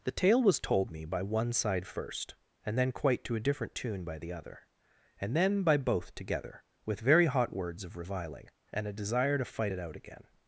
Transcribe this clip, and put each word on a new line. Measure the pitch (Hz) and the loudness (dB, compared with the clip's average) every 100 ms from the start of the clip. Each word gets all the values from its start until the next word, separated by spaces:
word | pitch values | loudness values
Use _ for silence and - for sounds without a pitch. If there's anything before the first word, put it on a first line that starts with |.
The | - | -4
tale | - 185 247 | 2 4 6
was | 233 156 | 6 4
told | - 101 95 | 2 2 2
me | 80 | -4
by | 80 90 | -2 -2
one | 98 110 120 | 0 0 0
side | 117 110 95 | 0 0 0
first; | 90 - 78 - - - _ _ | -2 -6 -6 -8 -10 -12 _ _
and | - | -2
then | 113 127 | 2 2
quite | - 139 131 | 2 0 0
to | - | 0
a | 113 | 0
different | 120 143 117 | 0 -2 -4
tune | - 123 98 | -4 -4 -4
by | 82 80 | -4 -6
the | 82 | -6
other; | 87 - - _ _ _ _ _ _ | -8 -10 -16 _ _ _ _ _ _
and | 101 | -2
then | 143 190 202 | 2 2 2
by | 170 147 | 4 4
both | 127 95 - | 4 0 -2
together, | - 92 78 - - _ _ - | -12 -4 -4 -4 -14 _ _ -4
with | 104 | 0
very | 117 165 165 | 4 6 6
hot | 131 120 | 2 0
words | 98 87 85 | -2 -4 -6
of | 90 87 | -8 -8
reviling, | 87 95 82 71 - _ _ | -6 -6 -6 -8 -14 _ _
and | - 104 | -4 -4
a | |
desire | 101 104 120 139 143 | -4 -2 0 2 0
to | |
fight | 123 - 107 | -2 -2 -2
it | 92 | -2
out | 85 76 | -4 -8
again. | - - - _ | -12 -16 -18 _